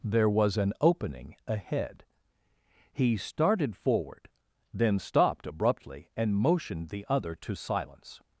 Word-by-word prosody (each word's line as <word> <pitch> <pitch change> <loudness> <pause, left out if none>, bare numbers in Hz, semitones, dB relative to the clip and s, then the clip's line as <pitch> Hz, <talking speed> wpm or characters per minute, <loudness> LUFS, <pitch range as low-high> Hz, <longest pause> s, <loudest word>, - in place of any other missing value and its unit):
There 110 0 +3
was 105 -1 +3
an 100 -1 +1
opening 75 - +1
ahead; 105 -2 -4 0.9
he 120 -4 +2
started 155 - +1
forward, - - -2 0.4
then 110 -4 +2
stopped 95 - +2
abruptly 70 +1 -2
and 110 -2 +1
motioned 105 - +1
the 100 0 -8
other 130 -12 -1
to - - -7
silence. - - -6
105 Hz, 120 wpm, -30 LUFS, 100-130 Hz, 0.9 s, There